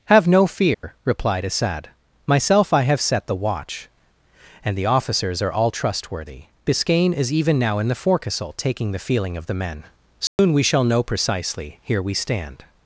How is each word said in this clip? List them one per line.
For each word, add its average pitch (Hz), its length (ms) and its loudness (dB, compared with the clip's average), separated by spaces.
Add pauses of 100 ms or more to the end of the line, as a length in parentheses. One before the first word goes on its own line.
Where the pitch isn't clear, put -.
"Have 208 220 6
no 185 200 6
fear," 147 480 0 (100)
replied 98 400 0
Asad. 92 440 -4 (380)
"Myself 185 460 4
I 147 100 4
have 139 160 2
set - 280 -2
the 107 80 -2
watch, 95 540 -6 (720)
and 98 140 -2
the 95 80 -2
officers 107 560 0
are 95 100 0
all 113 200 0
trustworthy. 78 760 -6 (200)
Biskaine 170 480 2
is 135 180 -2
even 151 260 2
now 110 220 0
in 107 80 0
the 123 80 0
forecastle - 580 -2
taking 120 380 -4
the 95 80 -4
feeling 95 380 -2
of 80 100 -8
the 104 60 -4
men. 87 320 -6 (340)
Soon 190 340 2
we 143 100 4
shall 139 200 2
know 120 180 4
precisely 90 800 -4
here 107 200 -2
we 95 120 -4
stand." 82 520 -6 (200)